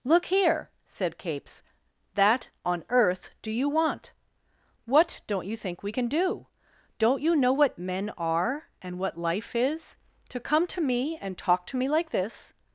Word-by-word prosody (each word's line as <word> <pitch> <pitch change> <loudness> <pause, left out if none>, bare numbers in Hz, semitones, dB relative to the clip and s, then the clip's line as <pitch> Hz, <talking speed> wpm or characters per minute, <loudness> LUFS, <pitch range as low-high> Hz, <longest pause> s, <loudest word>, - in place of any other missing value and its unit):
"Look 335 +7 +5
here!" 375 -2 +2 0.2
said - - -3
Capes, - - -7 0.5
"that 215 +4 +4
on 175 -1 -1
earth 215 -7 +3
do 220 - -5
you 255 +6 +1
want? 320 +2 0 0.7
What 300 +8 +4
don't 195 -3 -2
you 220 +3 -4
think 185 -5 -7
we 205 +1 -4
can 240 +2 -1
do? 345 +8 0 0.5
Don't 235 +5 +3
you 330 +2 +3
know 255 -2 +4
what 290 -6 +3
men 185 +3 -3
are, 170 - 0
and 180 -1 -7
what 190 -2 -3
life 170 +8 -2
is? 280 +7 -1 0.3
to 250 - -6
come 305 +7 +2
to 350 - -3
me 275 +3 0
and 190 -2 -6
talk 180 -1 +2
to 265 - -5
me 255 +1 +1
like 315 +2 +1
this!" 200 -4 -3
245 Hz, 175 wpm, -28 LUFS, 190-300 Hz, 0.7 s, Look